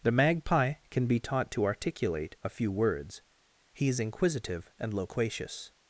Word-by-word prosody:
The 115 - +5
Magpie 150 +1 +5
can 130 -1 +1
be 120 -1 +4
taught 130 +2 -1
to 105 - +1
articulate 80 -6 -2
a - - -2
few 110 -4 -2
words; 100 -9 0 0.5
he 140 - +1
is 125 -2 +2
inquisitive 110 - -1
and 115 -2 -4
loquacious. 105 +3 -3
115 Hz, 155 wpm, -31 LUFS, 105-130 Hz, 0.5 s, The